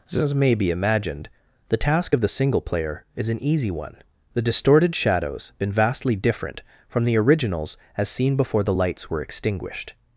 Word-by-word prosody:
As 145 Hz, -2 st, +1 dB
may 135 Hz, -3 st, +4 dB
be 100 Hz, -5 st, 0 dB
imagined, 90 Hz, -4 st, -1 dB, 0.4 s
the -, -, +2 dB
task 160 Hz, +5 st, +1 dB
of -, -, +4 dB
the 105 Hz, -, +3 dB
single 135 Hz, +5 st, +1 dB
player 80 Hz, -3 st, -5 dB
is 115 Hz, -, -3 dB
an 115 Hz, +1 st, -3 dB
easy 145 Hz, -7 st, +1 dB
one, 85 Hz, -, -8 dB, 0.4 s
the 120 Hz, -, 0 dB
distorted 150 Hz, +9 st, +5 dB
shadows -, -, 0 dB
been 100 Hz, 0 st, -2 dB
vastly 110 Hz, +3 st, +1 dB
different 95 Hz, -, -2 dB, 0.3 s
from 120 Hz, -, -1 dB
the 120 Hz, -2 st, +2 dB
originals 110 Hz, -, +2 dB, 0.2 s
as 100 Hz, 0 st, +1 dB
seen 130 Hz, +5 st, +2 dB
before 120 Hz, -6 st, +1 dB
the 95 Hz, -, 0 dB
lights 90 Hz, -1 st, -1 dB
were -, -, -3 dB
extinguished. 100 Hz, -5 st, -5 dB
110 Hz, 175 wpm, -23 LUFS, 100-135 Hz, 0.4 s, distorted